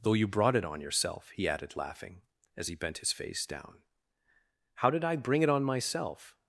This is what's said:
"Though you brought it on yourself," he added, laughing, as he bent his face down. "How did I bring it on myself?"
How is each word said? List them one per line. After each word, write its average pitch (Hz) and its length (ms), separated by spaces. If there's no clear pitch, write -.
"Though 107 120
you 107 140
brought 104 280
it 101 100
on 76 160
yourself," - 540
he 95 120
added, 76 280
laughing, 76 480
as - 120
he 87 80
bent 82 240
his - 120
face - 340
down. - 360
"How 123 140
did 160 140
I 165 140
bring 135 240
it 151 80
on 143 120
myself?" 131 760